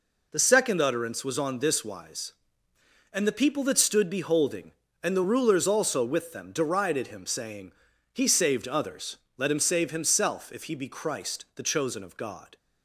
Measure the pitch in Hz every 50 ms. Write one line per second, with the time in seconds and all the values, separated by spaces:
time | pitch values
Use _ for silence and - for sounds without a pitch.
0 | _ _ _ _ _ _ - 151 - - 254 262 254 247 202 165 147 135 120 120
1 | 117 113 113 - - 139 123 143 143 135 131 120 131 156 147 - - 107 98 87
2 | 82 78 78 - - - _ _ _ _ _ _ _ _ _ _ _ _ _ _
3 | _ _ - 196 208 214 208 - 262 294 285 285 262 269 - - - - - 214
4 | 208 170 185 190 147 151 165 165 147 120 110 95 78 80 _ _ _ _ _ _
5 | - 175 190 190 180 185 233 262 254 226 196 170 143 180 208 220 185 - - 139
6 | 120 117 147 165 - - - 104 87 92 98 156 165 151 175 196 202 180 151 135
7 | 113 - 107 98 90 - - 131 117 110 104 101 95 90 _ _ _ _ _ _
8 | _ _ _ - 262 - - - 185 143 135 117 110 127 135 151 127 95 - -
9 | - - - _ _ _ _ - 127 143 151 151 - - 180 170 170 135 156 165
10 | 151 - - - 208 170 110 90 - - - 113 - - 160 127 135 120 - -
11 | - 160 143 104 90 - - - - _ _ - 131 - - 156 135 127 113 110
12 | 98 87 - - 120 107 95 80 - - - _ _ _ _ _